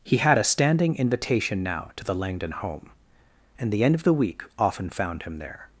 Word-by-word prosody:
He 130 Hz, -, +2 dB
had 150 Hz, +2 st, +6 dB
a -, -, +3 dB
standing 160 Hz, +3 st, +3 dB
invitation 125 Hz, -6 st, 0 dB
now 90 Hz, +1 st, -5 dB
to -, -, -11 dB
the 100 Hz, -, -3 dB
Langdon 90 Hz, -3 st, -5 dB
home, -, -, -9 dB, 0.7 s
and 115 Hz, -, -3 dB
the 105 Hz, +2 st, +1 dB
end 145 Hz, +6 st, +5 dB
of 165 Hz, -, -5 dB
the 175 Hz, -, +5 dB
week 145 Hz, -4 st, -1 dB
often 95 Hz, -, 0 dB
found 85 Hz, -3 st, -5 dB
him 80 Hz, -2 st, -10 dB
there. 75 Hz, -1 st, -13 dB
105 Hz, 205 wpm, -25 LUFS, 90-145 Hz, 0.7 s, had